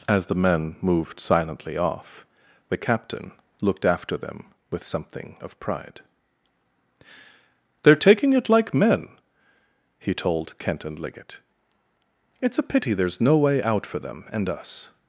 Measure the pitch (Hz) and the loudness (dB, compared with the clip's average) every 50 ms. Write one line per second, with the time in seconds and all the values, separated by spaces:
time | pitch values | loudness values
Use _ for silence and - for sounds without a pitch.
0 | _ - 104 98 90 - 95 90 92 92 87 80 78 80 80 - - 92 87 82 | _ 0 0 0 0 -2 -2 0 2 2 2 2 -2 -6 -8 -4 0 0 0 0
1 | 80 - - - - - 92 82 - 80 78 - - 80 73 80 87 80 - - | 0 -4 -10 -14 0 2 2 2 2 -2 -8 -12 -12 -8 -4 -2 -2 -2 -4 -6
2 | - - - - - _ _ _ _ _ _ _ _ _ 92 - - - 117 110 | -14 -20 -20 -20 -20 _ _ _ _ _ _ _ _ _ -8 -6 -2 -2 -2 -2
3 | - - - - - - - _ _ _ _ _ 107 98 95 - - 92 87 - | -4 -10 -12 -12 -12 -16 -18 _ _ _ _ _ -2 -2 -2 0 0 0 0 0
4 | - - 87 71 - - 71 - - - _ _ _ _ - 87 - - - - | -4 -8 -8 -8 -8 -12 -14 -16 -18 -20 _ _ _ _ -10 -8 -8 -6 -8 -8
5 | - _ - - - 76 - - - - - _ - - 87 - - - - - | -8 _ -14 -14 -14 -14 -16 -16 -18 -18 -16 _ -6 -6 -6 -6 -8 -14 -20 -20
6 | - _ _ _ _ _ _ _ _ _ _ _ _ _ _ _ _ _ _ _ | -20 _ _ _ _ _ _ _ _ _ _ _ _ _ _ _ _ _ _ _
7 | - - - - - - - _ _ _ _ _ _ _ _ _ - 151 151 151 | -20 -20 -20 -20 -20 -20 -20 _ _ _ _ _ _ _ _ _ 6 6 6 8
8 | - 190 220 214 - 277 269 262 - - 220 226 220 - - 135 190 233 160 87 | 8 6 6 8 6 2 2 2 4 4 4 4 4 2 0 2 4 4 2 0
9 | 71 - - _ _ _ _ _ _ _ _ _ _ _ _ _ _ _ _ _ | -2 -12 -20 _ _ _ _ _ _ _ _ _ _ _ _ _ _ _ _ _
10 | - 101 92 - - 92 85 80 82 - - _ - - 85 - - 78 78 76 | -6 -4 -4 -2 -2 -2 -2 -2 -4 -8 -14 _ -4 -4 -4 -4 -6 -10 -10 -8
11 | 80 - - - - - - - _ _ _ _ _ _ _ _ _ _ _ _ | -10 -12 -12 -14 -20 -20 -20 -20 _ _ _ _ _ _ _ _ _ _ _ _
12 | _ _ _ _ _ _ _ _ 254 247 - - - - - 269 - 127 104 92 | _ _ _ _ _ _ _ _ -4 -2 -2 -2 -4 0 -2 0 0 0 0 2
13 | 92 90 - - 117 131 156 156 143 139 143 135 - 113 110 101 - - - 80 | 0 0 0 2 4 4 4 4 4 2 2 0 0 0 -2 -2 -4 -6 -10 -8
14 | - 65 58 76 - - - 110 98 90 80 - - - - - - - _ _ | -8 -10 -14 -14 -14 -8 -6 -4 -4 -4 -4 -6 -10 -12 -12 -12 -12 -14 _ _
15 | _ | _